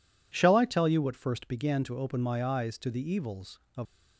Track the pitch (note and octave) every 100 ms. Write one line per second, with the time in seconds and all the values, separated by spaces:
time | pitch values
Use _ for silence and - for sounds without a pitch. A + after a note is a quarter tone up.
0 | _ _ _ - F3 G#3+ B3 F3 E3 D#3+
1 | C3+ - C3 A#2+ - A#2+ D3 C#3 B2+ B2
2 | C3+ C3 B2 A#2+ B2 C3 A#2 - C3 A#2+
3 | D3+ G3 B2 F#2+ F2+ - _ - A2 _
4 | _